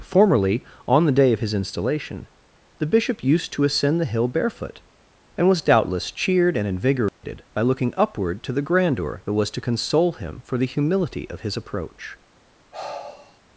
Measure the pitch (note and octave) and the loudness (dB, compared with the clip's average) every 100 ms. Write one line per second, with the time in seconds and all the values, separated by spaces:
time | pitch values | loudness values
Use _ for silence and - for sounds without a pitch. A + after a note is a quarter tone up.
0 | - F3+ G#3 B2+ F#2+ A2 - - - C3+ | 2 4 6 4 2 0 -4 -14 2 4
1 | E3 C3+ C3 A2 A2 G#2 G2 - G#2 D3+ | 4 4 4 4 0 -2 -4 -4 -4 -4
2 | - D#2+ - _ _ _ _ _ D#3 A3 | -8 -12 -14 _ _ _ _ _ 0 0
3 | - A3 C3+ E3 - - C#3+ - C#3+ E3 | 0 -2 2 2 0 -2 0 2 0 0
4 | D3 A2+ B2 D3+ A#3 - - - _ _ | 0 0 0 0 -2 -4 -12 -12 _ _
5 | _ _ _ - F3+ F3+ - A#2+ - F2+ | _ _ _ 0 2 4 6 4 4 -2
6 | - - - F#3 F3 C3+ G#2 F#2 B2+ C3+ | -4 -6 0 2 2 2 -2 0 0 0
7 | G#2 _ - - - G#2+ B2 B2+ B2 - | -2 _ -14 -14 -8 -2 0 0 -2 0
8 | G#3 - F2+ G2 - B2+ C#3+ F3+ F3+ A2 | -2 0 -4 -4 -4 -4 0 0 2 0
9 | D2+ A1 - G#2 G#2 - B2 A#2 - D3+ | -4 -6 -2 -2 -2 -4 -4 -4 0 0
10 | F3 D3+ D#2+ - - B2 B2+ - D3 G3 | 0 -2 -10 -10 -6 -2 -2 -2 -2 -2
11 | D#3+ - - - G#2+ G#2+ - G2+ D#2+ - | -2 -6 -10 -8 -6 -8 -8 -8 -8 -12
12 | - - _ _ _ _ _ - - - | -16 -16 _ _ _ _ _ -14 -12 -12
13 | - - - _ _ | -14 -20 -20 _ _